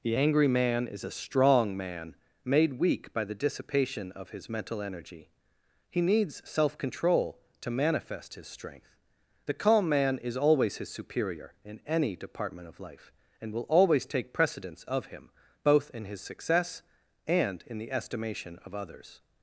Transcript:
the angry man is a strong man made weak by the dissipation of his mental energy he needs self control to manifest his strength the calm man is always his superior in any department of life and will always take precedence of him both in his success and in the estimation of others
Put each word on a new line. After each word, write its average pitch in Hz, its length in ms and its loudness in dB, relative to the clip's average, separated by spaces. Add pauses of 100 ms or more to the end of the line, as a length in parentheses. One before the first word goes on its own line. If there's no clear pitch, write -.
the 113 120 0
angry 147 340 4
man 123 400 2
is 101 160 -10
a - 80 -6
strong 131 640 4
man 87 400 -6 (300)
made 139 340 2
weak 160 340 0
by 110 120 -2
the 101 100 -6
dissipation 117 760 -2
of 98 160 -10
his 95 200 -12
mental 110 320 -6
energy 87 480 -10 (600)
he 180 120 0
needs 185 440 2
self - 320 0
control 131 600 0 (200)
to - 120 -6
manifest 123 640 -2
his 85 120 -14
strength - 480 -16 (500)
the 147 80 -4
calm 208 360 4
man 139 300 2
is 120 180 -4
always 135 400 4
his 101 120 -6
superior 92 680 -6 (100)
in 107 200 -12
any 151 300 0
department 85 540 -8
of 82 100 -18
life 80 320 -14 (300)
and 110 120 -8
will 117 120 -4
always 165 400 6
take - 280 -4
precedence 95 520 -4
of 131 220 -4
him 69 240 -16 (340)
both 147 280 6
in 110 120 -8
his 98 160 -8
success - 600 -4 (460)
and 135 400 0
in 113 100 -8
the 113 140 -8
estimation 110 720 -6
of 90 80 -12
others 82 480 -10 (220)